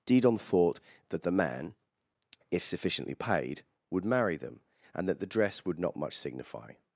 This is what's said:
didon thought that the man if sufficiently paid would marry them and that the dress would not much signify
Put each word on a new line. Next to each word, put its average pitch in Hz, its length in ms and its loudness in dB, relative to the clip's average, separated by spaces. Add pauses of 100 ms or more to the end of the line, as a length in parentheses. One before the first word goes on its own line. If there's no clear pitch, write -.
didon 123 320 6
thought 87 420 4 (300)
that 85 140 -4
the 87 80 0
man 78 440 0 (760)
if 87 140 -2
sufficiently - 520 -4
paid 73 480 -2 (260)
would 92 160 -2
marry 110 320 0
them 65 240 -12 (320)
and 92 140 -2
that 85 120 0
the - 60 -4
dress 101 400 -2
would 82 140 -2
not 87 160 -2
much - 220 -6
signify 60 560 -10 (220)